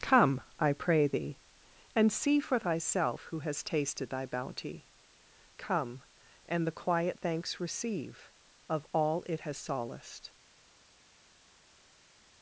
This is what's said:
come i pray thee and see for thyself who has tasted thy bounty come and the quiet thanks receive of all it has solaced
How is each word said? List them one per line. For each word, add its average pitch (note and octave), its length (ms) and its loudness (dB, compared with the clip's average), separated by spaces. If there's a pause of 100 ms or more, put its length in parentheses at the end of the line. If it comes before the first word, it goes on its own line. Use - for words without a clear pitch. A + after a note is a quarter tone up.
come C#3+ 400 6 (180)
i D3 140 4
pray D#3 340 4
thee C#3 300 -2 (580)
and A3 160 6
see D4 280 2
for C4+ 200 0
thyself E3 680 0
who D#3+ 140 -6
has D3 240 -4
tasted C#3+ 480 -2
thy C3 160 -4
bounty C3 640 -8 (680)
come C3 460 -4 (440)
and E3+ 200 0
the D#3+ 40 0
quiet E3+ 500 0
thanks E3+ 380 -4
receive E3 720 -6 (380)
of D#3 240 -2
all D#3 340 2
it D#3+ 140 -4
has D3 160 -6
solaced C3+ 760 -8 (2000)